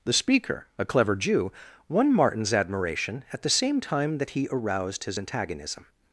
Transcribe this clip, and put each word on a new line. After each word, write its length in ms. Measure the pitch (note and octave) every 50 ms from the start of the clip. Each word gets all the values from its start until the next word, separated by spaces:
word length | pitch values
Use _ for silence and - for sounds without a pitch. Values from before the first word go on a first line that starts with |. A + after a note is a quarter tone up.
| _
The 80 | A#2+ A#2+
speaker, 540 | - - - C4 B3+ - - - C2 - _ _ -
a 60 | G#2
clever 300 | - - C3+ A2+ G2+ G2+
Jew, 360 | G2 F#2+ G3 A3 C#3+ F2+ F#2+ - - - - - - _
won 260 | _ D3 G3 C4+ D4 C4+
Martin's 400 | F#3+ C#3+ A2+ - A2 A2 - A#2
admiration 720 | G#2 G2 F2 G2+ G2 F#2 E2+ D#2+ - - - G#2 C3+ - - -
at 100 | - -
the 60 | D3+
same 300 | - - B3+ C4+ D4 C4+
time 380 | - - D3+ C#3+ C#3+ D3+ D#3+
that 140 | C#3+ C#3 -
he 160 | - C#3 C3+ -
aroused 520 | C3 B2+ A2+ G#2 F#2+ G2 F#2 F#2 G2 - -
his 160 | G#2+ F#2+
antagonism. 680 | G2+ G2 - - B2 G2 E2+ E2+ D2 D2+ - - - - _ _ _ _ _